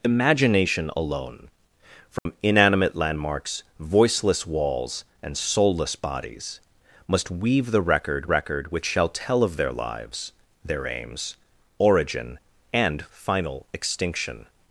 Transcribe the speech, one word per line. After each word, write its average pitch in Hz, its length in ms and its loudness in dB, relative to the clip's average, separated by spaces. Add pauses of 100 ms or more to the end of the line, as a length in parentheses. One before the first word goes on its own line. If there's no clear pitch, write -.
Imagination 120 920 4
alone, 80 540 -6 (600)
from - 320 -6
inanimate 101 540 4
landmarks, 76 640 -4 (180)
voiceless 98 680 2
walls, 69 580 -4 (160)
and 73 160 -8
soulless 92 580 0
bodies, 64 640 -8 (480)
must 92 220 0
weave 120 400 0
the 107 140 2
record 76 480 0
record 76 480 -2
which 82 140 -4
shall 87 220 0
tell 123 360 0
of 87 120 -2
their 69 160 -2
lives, 57 600 -8 (340)
their 69 220 -4
aims, 60 480 -10 (420)
origin, 76 640 2 (340)
and 87 380 0
final 82 600 -4
extinction. - 760 -6 (220)